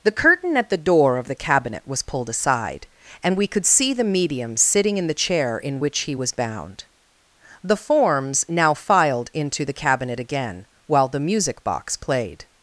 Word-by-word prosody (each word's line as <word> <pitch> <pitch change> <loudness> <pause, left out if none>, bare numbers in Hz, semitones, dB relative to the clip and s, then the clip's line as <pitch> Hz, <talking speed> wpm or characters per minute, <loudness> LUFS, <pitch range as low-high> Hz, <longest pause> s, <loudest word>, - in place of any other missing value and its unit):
The 215 - +3
curtain 335 - +4
at 235 -1 +1
the 195 - 0
door 150 -7 +3
of 125 - -7
the 135 - -6
cabinet 135 -8 -1
was 135 -1 -2
pulled 125 -5 -8
aside 115 -1 -2 0.4
and 180 +2 +1
we 200 0 +1
could 200 -1 -3
see 270 +7 +6
the 245 -2 -1
medium 150 - -2
sitting 205 - +4
in 180 -3 -3
the 155 - -1
chair 145 -7 -1
in 140 +1 -7
which 145 +1 -1
he 145 - -5
was 130 -2 -3
bound. 110 -6 -8 0.8
The 210 +3 +1
forms 155 - +1
now 165 -3 +2
filed 145 - +1
into 150 -1 -4
the 140 - -6
cabinet 130 -2 -1
again, 120 -7 -7 0.2
while 140 -3 +3
the 140 +2 -5
music 195 +7 -1
box - - -4
played. - - -5
145 Hz, 185 wpm, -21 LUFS, 130-195 Hz, 0.8 s, see